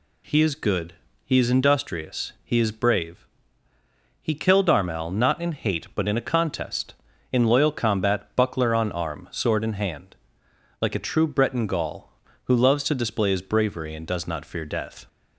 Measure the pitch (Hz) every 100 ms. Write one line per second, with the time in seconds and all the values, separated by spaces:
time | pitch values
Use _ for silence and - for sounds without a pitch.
0 | _ _ - 151 156 143 107 90 82 -
1 | _ _ _ 131 120 127 143 143 - 85
2 | 80 - - - _ 120 113 107 120 104
3 | 82 87 _ _ _ _ _ _ _ _
4 | _ _ - 147 - 196 180 120 90 82
5 | 82 98 127 151 170 151 113 85 - -
6 | 98 110 - 165 165 - - - - -
7 | _ _ _ 127 117 123 151 - 113 98
8 | 101 101 - - 127 - 120 113 110 -
9 | 80 76 - - 120 107 110 104 98 73
10 | 92 - _ _ _ _ _ _ 113 104
11 | - 160 160 - 135 127 107 90 78 87
12 | - _ _ _ - 123 127 143 - 135
13 | 117 - 101 95 90 107 107 85 78 78
14 | 80 90 - 80 - 85 78 82 69 -
15 | - _ _